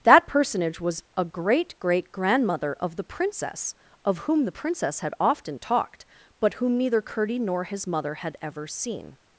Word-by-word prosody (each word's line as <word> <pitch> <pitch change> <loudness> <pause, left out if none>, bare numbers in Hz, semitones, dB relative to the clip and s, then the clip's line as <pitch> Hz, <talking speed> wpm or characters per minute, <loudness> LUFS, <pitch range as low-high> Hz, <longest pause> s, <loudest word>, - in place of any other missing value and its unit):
That 340 - +11
personage 195 - +1
was 170 -1 -2
a 185 - +1
great 200 - 0
great 180 0 +1
grandmother 185 - +2
of 175 -2 -3
the 200 - -5
princess, 390 +4 -3 0.3
of 195 -4 +1
whom 305 - +2
the - - -3
princess 335 +3 -2
had - - -4
often - - +1
talked, - - -1 0.3
but 210 -2 +3
whom 245 0 +1
neither 245 -3 +3
Curdie 220 +3 -2
nor 180 -6 -1
his 200 +1 -6
mother 155 -4 -2
had 165 -3 -7
ever 150 -1 -8
seen. 225 +9 -6
195 Hz, 175 wpm, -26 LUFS, 170-245 Hz, 0.3 s, That